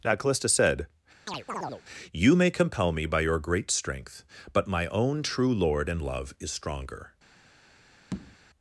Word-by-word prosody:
now 110 -1 +3
"CALLISTA 135 +1 0
said: 75 - +4 1.2
You 85 - +6
may 180 0 +5
compel 165 - +1
me 80 0 -3
by 80 0 +1
your 80 +1 +1
great 85 +3 -2
strength, 65 -2 -3 0.3
but - - +2
my 85 -3 -1
own 130 - 0
true 130 -2 +1
Lord 75 -8 0
and 85 -1 -3
Love 65 -2 -7
is - - -6
stronger. 65 -2 -9
85 Hz, 140 wpm, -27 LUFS, 75-125 Hz, 1.2 s, You